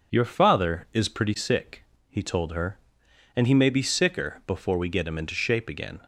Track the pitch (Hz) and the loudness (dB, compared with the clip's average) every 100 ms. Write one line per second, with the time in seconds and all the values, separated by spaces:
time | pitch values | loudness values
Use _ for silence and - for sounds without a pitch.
0 | _ 110 120 - 202 135 87 82 - 113 | _ 0 0 4 4 6 2 -2 -2 -2
1 | 107 - 107 107 - 123 - - _ _ | -2 0 -2 -2 0 -2 -2 -20 _ _
2 | _ 104 92 90 80 82 87 - _ _ | _ -8 -4 -4 -2 -4 -6 -8 _ _
3 | _ _ _ - 120 135 131 127 131 - | _ _ _ 0 4 6 4 2 -2 0
4 | 180 - 73 - - 90 - 90 90 90 | 0 -2 -8 -8 -6 -4 -2 -2 0 -2
5 | 82 80 78 - - 117 113 73 - - | -2 -6 -6 -4 -2 -2 -2 -12 -12 -12